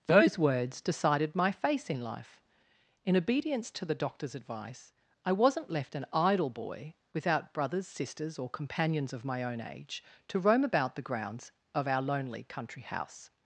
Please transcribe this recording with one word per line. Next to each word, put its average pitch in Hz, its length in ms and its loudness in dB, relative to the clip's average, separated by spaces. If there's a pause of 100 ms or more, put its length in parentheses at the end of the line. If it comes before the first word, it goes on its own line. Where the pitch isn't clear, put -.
Those - 300 8
words 131 440 2
decided 156 540 2
my 185 160 2
face 277 380 -2
in 131 120 -2
life. 117 380 -10 (640)
In 185 120 4
obedience 247 540 0
to - 140 -8
the 156 100 0
doctor's 139 400 -4
advice, 117 580 -10 (320)
I 185 60 2
wasn't 247 400 2
left 151 240 -4
an 139 180 -4
idle 170 360 2
boy 110 440 -10 (200)
without 160 400 0
brothers, 156 340 -2
sisters, - 500 -6
or 131 120 -6
companions 151 640 0
of 120 120 -10
my 127 180 -4
own 120 160 -4
age - 440 -12 (240)
to - 120 -2
roam 220 240 6
about 156 320 0
the 139 60 -6
grounds 113 500 -6 (220)
of 139 140 0
our 131 140 2
lonely 135 420 -2
country 120 400 -10
house. - 480 -8 (140)